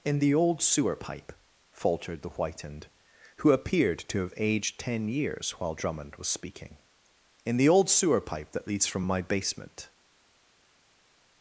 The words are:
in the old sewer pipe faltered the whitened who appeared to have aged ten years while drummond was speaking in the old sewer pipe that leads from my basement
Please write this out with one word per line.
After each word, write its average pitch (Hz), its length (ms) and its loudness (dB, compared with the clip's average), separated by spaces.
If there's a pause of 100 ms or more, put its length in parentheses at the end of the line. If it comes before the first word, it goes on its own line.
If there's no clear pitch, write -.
in 143 140 0
the 143 160 6
old 170 300 4
sewer 110 320 2
pipe - 360 -10 (380)
faltered 85 540 -2
the 87 80 -10
whitened 80 560 -8 (500)
who 156 140 6
appeared 127 480 2 (100)
to 101 120 -2
have 90 140 -4
aged 107 440 -2
ten 113 280 -4
years 123 520 -4
while 82 160 -4
drummond 78 400 -6
was 85 120 -8
speaking - 520 -8 (680)
in 117 120 0
the 135 120 6
old 190 180 6
sewer 143 340 4
pipe 78 320 -10
that - 140 -6
leads 101 200 0
from 95 180 -2
my 92 160 0
basement - 680 -6 (1500)